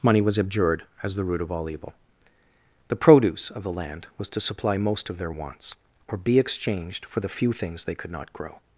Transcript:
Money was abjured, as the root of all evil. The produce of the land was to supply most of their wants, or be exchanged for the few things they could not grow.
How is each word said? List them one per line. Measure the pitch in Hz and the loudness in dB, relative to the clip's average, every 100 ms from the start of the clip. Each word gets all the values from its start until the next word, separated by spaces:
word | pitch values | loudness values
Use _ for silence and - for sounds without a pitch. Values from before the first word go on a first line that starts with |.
Money | 120 107 | 6 6
was | 104 101 | 4 0
abjured, | 95 104 87 82 - _ | 0 2 2 0 -6 _
as | 101 | -6
the | 98 | -4
root | 92 87 | -2 -2
of | 85 | -4
all | 85 80 | -6 -6
evil. | 78 - - _ _ _ _ _ _ _ _ _ | -8 -12 -18 _ _ _ _ _ _ _ _ _
The | |
produce | - - 147 110 - - | 4 10 10 8 -2 -10
of | - | -8
the | 95 | -6
land | 87 78 80 - - | -6 -8 -10 -16 -10
was | 104 | -6
to | - | -2
supply | - 101 110 98 | -4 -2 0 2
most | 104 107 - | 0 0 -4
of | 87 | -6
their | 85 | -6
wants, | 78 71 - - - _ _ - | -6 -10 -10 -14 -14 _ _ -10
or | 98 | -4
be | 95 123 | 4 4
exchanged | 127 - - 98 85 90 | 4 -2 -4 -4 -6 -12
for | - - | -6 -6
the | 98 | -6
few | - 120 | 0 0
things | 113 90 82 | 0 -6 -6
they | - | -8
could | 82 85 | -8 -8
not | 82 - | -10 -12
grow. | - 80 - _ | -12 -12 -12 _